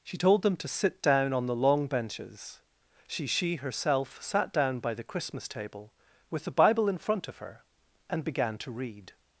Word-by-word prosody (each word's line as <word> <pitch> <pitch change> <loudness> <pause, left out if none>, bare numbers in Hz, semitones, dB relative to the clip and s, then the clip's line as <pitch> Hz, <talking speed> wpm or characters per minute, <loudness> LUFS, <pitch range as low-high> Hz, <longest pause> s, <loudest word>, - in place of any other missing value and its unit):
She 180 - -9
told 190 +4 +6
them 200 -4 +2
to 140 - -7
sit 190 +7 -1
down 135 -2 +4
on 125 -1 0
the 120 - -1
long 140 +4 +4
benches; 120 -6 -6 0.5
she - - -4
she 175 -1 +1
herself 135 0 -1
sat 200 +1 0
down 135 -5 +1
by 115 0 -2
the 115 - -9
Christmas - - -6
table 105 0 -10 0.4
with - - -5
the - - -4
Bible 220 -1 +6
in 190 - -1
front 215 +2 -2
of - - -12
her - - -13 0.5
and 165 -4 -2
began 120 -8 -1
to 130 - -8
read. 115 -6 -9
135 Hz, 190 wpm, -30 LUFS, 120-175 Hz, 0.5 s, told